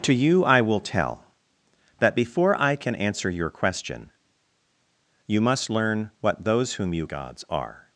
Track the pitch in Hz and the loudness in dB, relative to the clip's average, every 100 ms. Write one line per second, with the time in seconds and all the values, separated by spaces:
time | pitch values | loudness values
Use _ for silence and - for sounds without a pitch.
0 | - 123 147 185 180 127 110 104 - 101 | 2 2 4 4 6 4 4 0 0 -2
1 | 65 60 _ _ _ _ _ _ _ _ | -2 -6 _ _ _ _ _ _ _ _
2 | 110 - 117 - 180 - 143 143 - 117 | 0 2 -2 2 2 2 0 0 -4 -2
3 | 101 104 95 87 80 - 98 90 - 58 | -4 -2 -4 -2 -4 0 -2 -2 -10 -12
4 | 57 _ _ _ _ _ _ _ _ _ | -14 _ _ _ _ _ _ _ _ _
5 | _ _ - 107 117 131 - 110 110 107 | _ _ -2 2 2 0 -2 0 0 -2
6 | 107 _ 104 - 98 117 123 - 92 82 | -6 _ -2 -2 -2 0 -2 -4 -4 -2
7 | 76 76 65 60 - 80 57 - _ | -4 -8 -12 -16 -8 -6 -6 -14 _